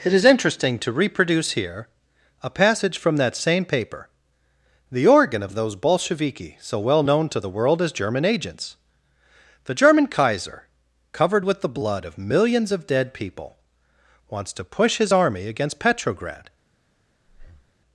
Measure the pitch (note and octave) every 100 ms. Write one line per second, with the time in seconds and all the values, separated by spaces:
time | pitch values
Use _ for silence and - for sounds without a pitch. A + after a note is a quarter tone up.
0 | F#3+ F#3+ A#3 B3+ E3+ - C3+ A#2+ - A#2+
1 | G3+ - F3 E3 D3+ - F2+ F2+ - _
2 | _ _ _ _ C3 - G3+ A3 G3 -
3 | E3+ D3+ B2 - D#3+ F3 F3+ C#3 G#2 -
4 | - _ _ _ _ _ _ _ _ B2+
5 | D#3+ D4 D#3+ A2+ G2 G#2 A2 G#2 D3 F3+
6 | - D#3 D3+ - E2 - - A2 A2 D#3
7 | C#3+ D3 D#3+ A#2 F#2+ G2 B2 E3+ E3+ -
8 | G2+ B2+ F3 A3+ F#2+ D#2+ - - _ _
9 | _ _ _ _ _ _ - F#3+ C#4+ D4+
10 | C#4+ - C3 G2+ - - _ _ _ _
11 | _ - E3 G#3 F#3+ F#3+ E3+ B2 G#2+ G2
12 | F2 D#2+ G2 D3 A#3 A#3+ G#3+ G3 D#3 C3+
13 | B2 - G2 - C#2+ _ _ _ _ _
14 | _ _ _ G#2 G2 - A2+ - A3+ -
15 | G#3+ F#3+ E3 F#2+ G2+ A2+ D3 - - -
16 | - F#2+ E2+ C#2+ - _ _ _ _ _
17 | _ _ _ - - - _ _ _